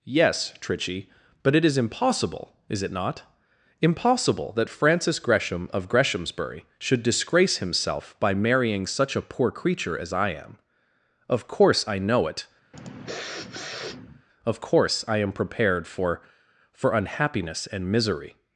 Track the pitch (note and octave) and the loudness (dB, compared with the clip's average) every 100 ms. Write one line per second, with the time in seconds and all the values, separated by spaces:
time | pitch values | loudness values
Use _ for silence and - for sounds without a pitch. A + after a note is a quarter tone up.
0 | - C#3 C#3+ - - - - F2+ - F#2+ | 0 4 4 2 -8 -10 -4 -4 -2 -6
1 | - _ _ _ C3+ D#3 D#3+ C3+ A2+ - | -10 _ _ _ 2 4 4 2 0 0
2 | C4 - F#2+ - - _ _ G#2 G2 F#2 | 0 0 -4 -6 -14 _ _ -6 -4 -2
3 | G2+ - - _ _ _ _ _ D#3+ E3 | -4 -6 -18 _ _ _ _ _ 2 4
4 | A#3+ B3 - F#2+ D2 G#2+ A2 - D3 E3+ | 2 2 2 0 -2 -2 -2 2 2 4
5 | F3 - - G#2 - F2 F2 G2+ F#2 A#2+ | 0 -2 2 2 2 -6 -4 -6 2 2
6 | C3+ F#2+ E2 - C#2 D2 _ _ - B2+ | 2 -2 -6 -6 -8 -8 _ _ 0 2
7 | A#2 G#2 - E3+ F#3 - F#2 D#2+ - D2 | 2 0 2 4 4 0 -2 -2 -2 -4
8 | - _ G#2 G2 A2 C3 A#2 G2+ F#2 - | -8 _ 0 2 2 2 2 0 -4 -2
9 | C3+ G#2+ - - A#2+ - F3 F3+ - E2 | 0 -2 -6 0 0 0 -4 -2 -4 -6
10 | F2 F#2 G2+ D2+ - - _ _ _ _ | -4 -2 -2 -4 -12 -20 _ _ _ _
11 | _ _ - A#2+ - - G3 - - G2 | _ _ -2 -2 -2 4 6 6 0 -2
12 | G2 A#2+ D#2 - - _ _ - - - | 2 2 0 -4 -14 _ _ -18 -16 -16
13 | - - - - - - - - - - | -12 -10 -10 -12 -12 -12 -12 -10 -12 -12
14 | - - _ _ A#2+ A2 - E3 G2 - | -18 -20 _ _ -6 -4 2 4 4 0
15 | - G#2+ G2+ - F#2+ - G#2+ F2+ D#2+ - | 0 0 0 -2 -4 2 2 2 -4 -2
16 | F2+ E2 - _ _ _ _ _ C3 A2 | -2 -2 -8 _ _ _ _ _ 0 0
17 | F#2 - D3 G#2+ E2 E2 - G2 F#2 A2+ | -2 -2 -2 -2 -6 -8 -8 -6 0 0
18 | A#2 D2+ C#2+ _ _ | 2 -2 -6 _ _